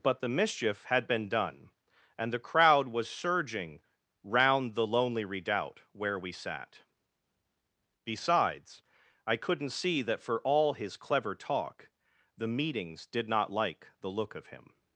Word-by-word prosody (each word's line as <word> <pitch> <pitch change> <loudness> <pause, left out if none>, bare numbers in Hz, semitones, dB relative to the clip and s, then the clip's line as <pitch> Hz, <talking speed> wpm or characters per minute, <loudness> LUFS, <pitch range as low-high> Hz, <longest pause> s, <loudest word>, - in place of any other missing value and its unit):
But 130 -1 +2
the 125 - -3
mischief 140 - 0
had 125 -1 +2
been 110 -4 0
done, - - -2 0.5
and 115 +1 -3
the 120 - -1
crowd 155 0 +7
was 115 -1 -3
surging 115 - -2 0.4
round 125 +2 +4
the 115 - +1
lonely 120 -1 +1
redoubt 95 -2 -3
where 100 -1 -2
we 90 -1 -7
sat. - - -9 1.3
Besides, 140 +10 0 0.5
I - - +3
couldn't 160 -6 -2
see 165 +2 0
that 120 - -2
for 115 -2 -3
all 145 +2 +4
his 105 -9 -8
clever - - -1
talk - - -5 0.5
the 115 - -4
meetings 115 - -3
did 115 -2 -4
not 110 -2 +1
like 105 -5 -2
the 95 - -6
look 105 +2 -4
of - - -13
him. - - -19
115 Hz, 150 wpm, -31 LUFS, 105-140 Hz, 1.3 s, crowd